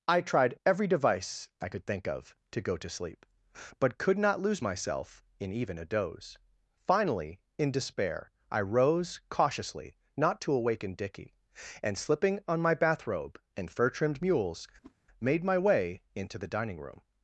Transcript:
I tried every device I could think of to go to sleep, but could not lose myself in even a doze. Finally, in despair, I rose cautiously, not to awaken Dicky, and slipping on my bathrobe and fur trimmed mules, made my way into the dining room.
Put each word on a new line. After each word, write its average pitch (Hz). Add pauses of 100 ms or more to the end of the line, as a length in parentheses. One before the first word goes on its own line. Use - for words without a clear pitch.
I 175
tried 135
every 190
device 127 (100)
I 90
could 95
think 98
of 69 (160)
to 117
go 98
to 87
sleep, - (560)
but 127
could 190
not 208
lose 196
myself 87 (160)
in 95
even 101
a 85
doze. - (480)
Finally, 113 (180)
in 143
despair, 98 (220)
I 110
rose 135 (100)
cautiously, - (180)
not 170
to 156
awaken 113
Dicky, 98 (480)
and 101
slipping 196
on 165
my 165
bathrobe 120 (140)
and 87
fur 123
trimmed 151
mules, 120 (520)
made 151
my 185
way 113 (140)
into 98
the 92
dining 90
room. 67 (200)